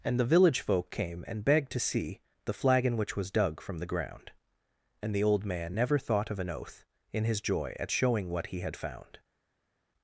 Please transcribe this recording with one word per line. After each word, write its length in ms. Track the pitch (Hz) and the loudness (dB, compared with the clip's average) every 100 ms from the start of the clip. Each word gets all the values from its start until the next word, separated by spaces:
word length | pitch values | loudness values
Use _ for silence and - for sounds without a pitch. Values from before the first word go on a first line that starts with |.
And 160 | - 123 | 0 0
the 60 | |
village 360 | 120 170 180 - | 4 6 6 4
folk 280 | - 92 - | 0 0 0
came 340 | - 87 87 - | -4 -4 -6 -6
and 180 | 107 | -2
begged 260 | 107 151 139 | 4 2 2
to 60 | 127 | -4
see 420 | - 117 78 92 _ _ | -2 -2 -2 -8 _ _
The 80 | - | -6
flagon 440 | - 135 127 127 117 | 0 4 4 2 0
which 180 | 104 | -2
was 140 | - 92 | -2 0
dug 320 | 110 92 78 | 2 2 0
from 160 | - 85 | -8 -6
the 80 | |
ground. 460 | 87 87 58 - - - _ _ _ _ _ _ | -2 -2 -4 -10 -18 -20 _ _ _ _ _ _
And 140 | 110 | -4
the 80 | 101 | 0
old 220 | 107 104 | 4 2
man 320 | 101 87 82 | 0 -4 -4
never 240 | 95 123 143 | -2 2 0
thought 320 | - 104 107 | 2 0 0
of 80 | 98 | -4
an 120 | 90 | -4
oath, 340 | 71 - - _ _ _ | -6 -10 -16 _ _ _
in 120 | 110 | -2
his 160 | 110 107 | 0 -2
joy 340 | - 90 69 - | 0 0 -2 -6
At 100 | - | -4
showing 380 | - 127 113 90 | 0 2 0 -2
what 180 | 87 - | -4 -4
he 140 | 90 | -6
had 160 | 90 - | -6 -6
found. 420 | 76 60 50 - _ _ _ _ _ _ _ _ | -8 -10 -16 -20 _ _ _ _ _ _ _ _